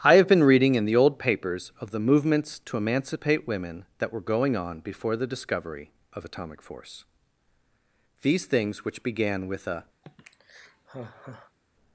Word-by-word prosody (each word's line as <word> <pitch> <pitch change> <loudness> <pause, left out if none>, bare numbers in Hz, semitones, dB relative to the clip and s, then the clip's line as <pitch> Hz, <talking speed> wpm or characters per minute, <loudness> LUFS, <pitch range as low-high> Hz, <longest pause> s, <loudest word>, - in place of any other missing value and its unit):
I - - +10
have 190 -1 +8
been 185 -5 +7
reading 135 -1 +7
in 115 -4 +1
the 110 +2 0
old 140 +3 +5
papers 90 -1 -3
of 100 - -12
the 110 - -5
movements 150 +5 +2
to - - -8
emancipate 135 +7 -2
women 90 -4 -7
that 110 - -5
were 115 - -7
going 115 +6 0
on 85 -4 -7
before 110 +5 -5
the 130 +1 -4
discovery 85 - -7 0.2
of - - -12
atomic - - -13
force. - - -17 1.2
These 160 +7 +1
things 105 -3 -2
which - - -8
began 105 -5 -3
with 95 0 -9
a - - -6
115 Hz, 150 wpm, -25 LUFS, 100-135 Hz, 1.2 s, I